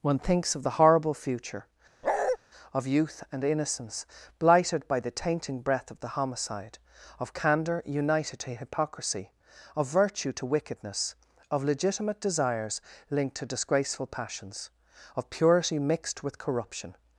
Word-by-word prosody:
One 145 -2 +3
thinks 175 +4 +2
of 145 - -7
the 135 -2 -2
horrible 160 -1 +8
future; 125 -4 -6 1.1
of 135 0 -1
youth 150 +3 +1
and 135 -1 -4
innocence 145 -7 -1 0.3
blighted 170 -2 +6
by 135 -3 +2
the 120 0 -5
tainting 160 -6 -3
breath 135 0 0
of - - -16
the - - -8
homicide; 120 -7 -4 0.4
of - - -7
candour 160 +2 +2
united 145 +1 0
to 125 - -6
hypocrisy; 155 +5 -3 0.4
of 150 -3 0
virtue 190 -4 +2
to 130 - -6
wickedness; 125 -8 -2 0.3
of 145 -2 +1
legitimate 195 +9 0
desires 125 - 0 0.3
linked 140 -2 -1
to - - -6
disgraceful 140 0 0
passions; 110 -5 -8 0.4
of - - -5
purity 165 -1 +5
mixed 155 +2 -1
with 140 - -6
corruption. 120 -6 -5
145 Hz, 135 wpm, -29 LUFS, 130-160 Hz, 1.1 s, horrible